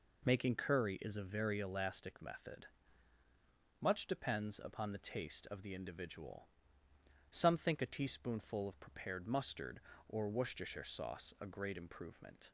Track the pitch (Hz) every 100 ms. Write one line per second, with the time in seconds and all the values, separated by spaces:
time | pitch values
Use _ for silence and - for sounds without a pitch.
0 | - _ 123 127 131 113 - 139 107 95
1 | 110 104 95 104 110 104 98 95 95 -
2 | - - 67 - - - - - - -
3 | - - - - - - - _ 165 208
4 | - 185 - 107 107 - - - 107 101
5 | - 117 78 - - 101 98 92 95 87
6 | 87 - 69 50 - _ - - - -
7 | - - - - 170 165 - 151 127 -
8 | 139 - 123 110 - 107 101 - - -
9 | 101 92 98 135 - - 64 - - -
10 | - 110 104 107 123 - 90 - - -
11 | 64 67 - - 101 95 98 92 87 -
12 | 85 - - - -